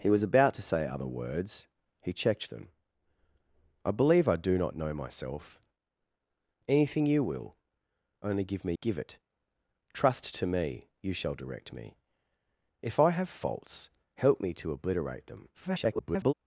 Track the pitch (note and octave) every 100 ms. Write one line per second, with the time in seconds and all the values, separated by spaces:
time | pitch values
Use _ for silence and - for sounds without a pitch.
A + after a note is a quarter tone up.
0 | G2 G#2 G#2 C3 C3+ - - E2+ D2+ C2+
1 | C2 B1 A#1+ D2+ G2 - - _ _ _
2 | - F#2 - - - A#1 - _ _ _
3 | _ _ _ _ _ _ _ _ - G#2
4 | C#3+ F3 C#3 E2 F2+ F#2 E2 D#2 D#2 D2+
5 | B1+ - C2 C#2+ - - _ _ _ _
6 | _ _ _ _ _ _ - C#3+ C#3+ D3+
7 | D3 D3 G#2+ C2 G#1+ _ _ _ _ _
8 | _ _ G2+ G2+ F#2+ G2 F2+ E2+ A#2 E2+
9 | - - _ _ _ _ _ _ _ -
10 | C3+ B2 - - F#2 F2+ D#2 A#1+ - _
11 | F#2+ F2+ D#2 C#2+ C2 A1+ - A#1+ G#1+ _
12 | _ _ _ _ _ _ _ _ A#2 B2
13 | D#3+ E3+ F3+ - C2+ - - - - _
14 | _ - C3+ - F#2 E2 E2+ C#2+ F2+ F2+
15 | C#2 B1 - - - _ - F#3 A2+ -
16 | - F#3 C#3 D3